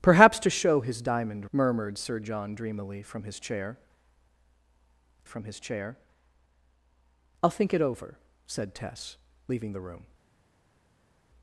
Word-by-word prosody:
"Perhaps 220 +5 +11
to 210 -3 +3
show 150 -5 +4
his 125 -2 -5
diamond," 115 -4 -3
murmured 115 -6 +1
Sir 110 +3 -5
John, 105 -1 -7
dreamily, 105 -2 -8
from 110 +1 -11
his 100 -1 -11
chair 105 +5 -7 1.5
from 115 - -12
his 105 -1 -12
chair. 105 +5 -7 1.5
"I'll 170 - +6
think 195 +3 -1
it 180 - +3
over," 130 - -3 0.3
said - - -7
Tess, - - -11 0.3
leaving 115 -4 -4
the 95 -1 -9
room. 90 -2 -15
110 Hz, 125 wpm, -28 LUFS, 100-130 Hz, 1.5 s, Perhaps